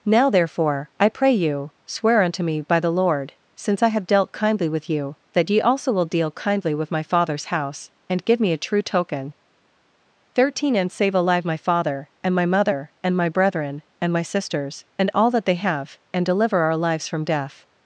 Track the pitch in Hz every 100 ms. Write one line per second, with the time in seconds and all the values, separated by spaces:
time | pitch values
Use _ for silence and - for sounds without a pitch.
0 | 208 220 269 202 165 - 156 139 143 _
1 | 214 - 269 233 160 143 143 _ - -
2 | 220 233 175 170 170 156 151 170 170 175
3 | 185 147 135 _ _ - - 202 233 214
4 | 185 196 190 - 214 214 165 156 - 151
5 | 139 147 _ 180 170 208 - 269 - 196
6 | 165 170 160 - 208 202 165 151 156 160
7 | 156 175 165 147 - 170 139 143 - _
8 | _ 180 - 233 208 160 - 208 - 185
9 | 175 139 135 - _ _ _ _ _ _
10 | _ _ _ - 277 - 294 226 180 -
11 | 196 190 180 175 170 160 - 170 160 139
12 | 156 _ 185 180 175 190 208 139 147 _
13 | 185 180 170 185 190 170 147 143 _ _
14 | 175 170 170 202 - 156 139 - _ -
15 | 196 - 233 240 202 175 196 151 139 -
16 | _ 180 180 185 226 185 160 160 170 160
17 | - 156 156 151 135 - _ _